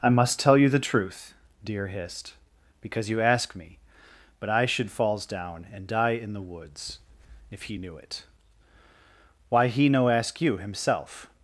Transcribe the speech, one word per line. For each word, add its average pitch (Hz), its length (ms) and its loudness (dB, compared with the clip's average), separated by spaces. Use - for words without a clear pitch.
I 123 60 4
must 123 300 4
tell 139 180 8
you 139 100 8
the 135 120 4
truth, - 560 -4
dear 101 240 -6
Hist, 95 460 -10
because 110 280 -6
you 113 120 0
ask 120 340 2
me, 85 220 -16
but 104 100 -6
I 113 160 2
should 120 260 -4
falls 107 360 -2
down 87 440 -10
and 95 140 -12
die 113 260 0
in 113 220 -6
the 101 80 -8
woods, 82 580 -14
if - 120 -14
he 104 140 -8
knew 90 220 -10
it!" - 260 -14
"Why 123 180 6
he 139 220 4
no 131 180 4
ask 117 320 0
you, 147 160 2
himself? 101 720 -4